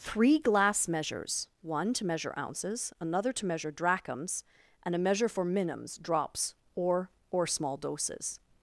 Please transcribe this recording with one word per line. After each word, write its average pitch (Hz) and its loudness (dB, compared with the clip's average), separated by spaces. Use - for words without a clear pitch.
Three 262 6
glass 208 4
measures, 156 -4
one 165 -2
to 226 -2
measure 160 -2
ounces, 170 -6
another 185 0
to - -6
measure 160 -2
drachms, 165 -2
and 175 -2
a 175 2
measure 202 2
for 196 -2
minims, 175 -2
drops, 160 -2
or 180 0
or 175 2
small 139 -2
doses. - -6